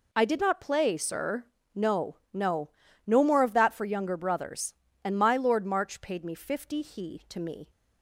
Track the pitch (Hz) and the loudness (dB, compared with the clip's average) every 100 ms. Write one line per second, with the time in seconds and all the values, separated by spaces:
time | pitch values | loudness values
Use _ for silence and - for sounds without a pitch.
0 | _ 220 226 302 392 - - 285 285 160 | _ 0 2 2 0 0 -2 0 2 0
1 | - - 156 233 - _ _ 202 214 196 | -4 -4 -4 -6 -8 _ _ -2 0 0
2 | 147 - _ 190 196 160 147 _ _ _ | -2 -10 _ -2 -2 -2 -6 _ _ _
3 | - 233 294 285 254 220 226 - 208 202 | 2 4 6 4 4 4 2 2 -4 -4
4 | 190 175 180 175 - - - _ _ _ | -4 -4 -2 -4 -4 -8 -10 _ _ _
5 | 196 202 214 254 254 233 196 190 196 - | -4 2 4 4 2 2 2 -2 -2 -8
6 | - 180 170 165 - 285 - 302 294 - | -8 -8 -6 -10 -6 -6 -4 -8 -8 -10
7 | 170 - _ 190 170 - 156 _ _ _ | -10 -12 _ -8 -8 -8 -16 _ _ _